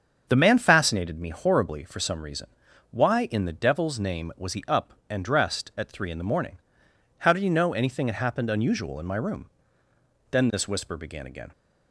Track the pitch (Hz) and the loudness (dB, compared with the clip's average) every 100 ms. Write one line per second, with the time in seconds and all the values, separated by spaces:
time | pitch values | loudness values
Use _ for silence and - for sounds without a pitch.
0 | _ _ _ 127 175 247 - 160 - 104 | _ _ _ 6 8 6 8 6 6 0
1 | 87 80 85 78 180 175 82 76 - - | -2 -6 -8 -2 2 2 2 -6 -8 -6
2 | - 85 76 71 - _ _ - _ 110 | -4 -4 -8 -12 -14 _ _ -20 _ 2
3 | 156 233 240 110 90 80 113 147 160 123 | 2 2 0 -2 -2 0 0 2 -2 -2
4 | 98 85 82 - 92 104 - 143 - _ | -4 -4 -6 -8 -8 -8 -2 -2 -2 _
5 | _ 104 92 147 104 - - - 110 - | _ -6 0 0 0 -4 -8 -8 -8 -6
6 | 90 82 92 165 - - _ _ _ _ | -6 -4 -2 -2 -2 -10 _ _ _ _
7 | _ _ 170 175 196 160 175 110 127 - | _ _ 0 2 2 2 0 0 -2 -2
8 | 127 98 123 - 117 107 127 233 73 69 | -4 -2 -4 -2 -2 0 0 -2 -4 -6
9 | 85 101 180 - - _ _ _ _ _ | -4 -4 -4 -8 -12 _ _ _ _ _
10 | _ _ _ 127 127 101 - 98 - 82 | _ _ _ 2 2 0 -2 -4 -4 -10
11 | 78 78 65 69 - _ _ _ _ | -8 -10 -12 -14 -16 _ _ _ _